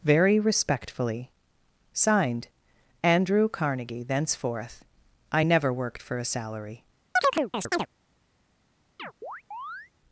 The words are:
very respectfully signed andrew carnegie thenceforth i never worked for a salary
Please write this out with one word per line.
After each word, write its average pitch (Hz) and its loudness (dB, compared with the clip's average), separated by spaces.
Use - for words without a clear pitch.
very 175 4
respectfully 127 -2
signed 143 0
andrew 185 4
carnegie 127 -4
thenceforth 120 -4
i 156 2
never 156 4
worked 123 -6
for 123 -6
a 120 -6
salary 110 -8